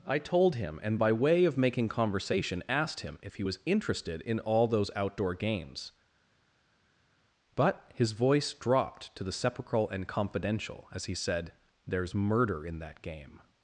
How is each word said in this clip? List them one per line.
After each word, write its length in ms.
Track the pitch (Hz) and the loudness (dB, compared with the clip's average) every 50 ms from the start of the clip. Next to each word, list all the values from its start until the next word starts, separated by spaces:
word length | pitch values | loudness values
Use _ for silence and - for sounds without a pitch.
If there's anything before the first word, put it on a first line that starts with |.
| - | -2
"I 120 | - 135 | -2 -2
told 380 | 147 147 - 175 175 185 185 147 | -2 -2 2 4 6 6 6 4
him, 240 | 117 101 76 78 78 | 2 -4 -4 -6 -4
and 160 | - 107 110 | -2 -2 2
by 140 | 110 110 110 | 4 4 4
way 340 | 113 113 127 151 170 175 180 | 4 4 4 4 6 6 4
of 140 | 170 131 131 | 4 4 4
making 300 | 131 127 120 135 117 107 | 2 2 2 2 -2 0
conversation, 720 | - - 113 107 95 95 - - 185 196 165 - 95 90 - | 2 0 2 2 2 -2 0 0 0 0 0 -2 -4 -6 -4
asked 340 | - 127 143 156 - - - | -2 -2 -2 -2 -2 -6 -8
him 180 | - 82 76 - | -10 -10 -12 -12
if 140 | - 101 - | -14 -14 -8
he 80 | - | -4
was 180 | 98 95 95 - _ | -4 -4 -4 -4 _
interested 560 | 156 196 214 - - 95 - - 87 82 80 | 0 0 0 0 -2 -4 -4 -4 -8 -8 -6
in 180 | - - 113 113 | -4 -4 -4 -2
all 300 | - 110 110 113 120 113 | 0 2 4 4 4 4
those 220 | 117 107 101 - - | 4 2 2 0 0
outdoor 400 | 104 101 98 - - 101 90 92 | -2 -4 -2 -2 -2 -2 -2 -2
games. 560 | - 104 107 113 90 76 67 62 - - - _ _ _ _ _ _ _ _ _ _ _ _ _ _ _ _ _ _ _ _ _ _ _ _ _ _ _ _ _ _ _ _ _ | -2 -2 -2 -2 -4 -6 -10 -14 -14 -14 -16 _ _ _ _ _ _ _ _ _ _ _ _ _ _ _ _ _ _ _ _ _ _ _ _ _ _ _ _ _ _ _ _ _
But 340 | - 135 180 - - - - - | 2 2 2 2 -2 -12 -18 -2
his 160 | - 123 110 | 0 0 0
voice 420 | 110 101 123 131 143 147 143 - | 2 2 4 4 4 4 2 -2
dropped 640 | - _ - 113 127 131 101 - - - - - _ | -8 _ 0 2 2 2 2 0 -8 -16 -20 -18 _
to 80 | - | -8
the 80 | 98 95 | -6 -6
sepulchral 580 | - - - 123 - - 123 - - 113 107 - | -4 -2 -2 -2 -2 -4 -6 -2 0 0 0 0
and 180 | 98 95 92 - | -2 -6 -6 -4
confidential, 800 | - - 104 98 - 101 82 101 110 107 - - - - - - | -2 -2 -2 -2 -2 -4 -2 -2 -2 -2 -4 -8 -10 -14 -16 -12
as 140 | - 92 - | -10 -10 -6
he 100 | - 90 | -6 -6
said: 380 | - - - 90 87 85 80 - _ _ _ _ _ _ | -4 -2 -2 -2 -2 -4 -8 -14 _ _ _ _ _ _
"'There's 300 | - 95 92 90 87 - | -4 -2 -2 -2 -2 0
murder 500 | 104 101 101 107 117 123 104 90 76 76 | 0 2 2 4 2 2 2 0 -4 -6
in 140 | 85 82 80 | -8 -8 -8
that 200 | 80 78 76 - | -10 -12 -14 -12
game!' 400 | - 87 80 76 69 67 78 - - _ _ _ | -12 -12 -12 -12 -14 -18 -20 -20 -20 _ _ _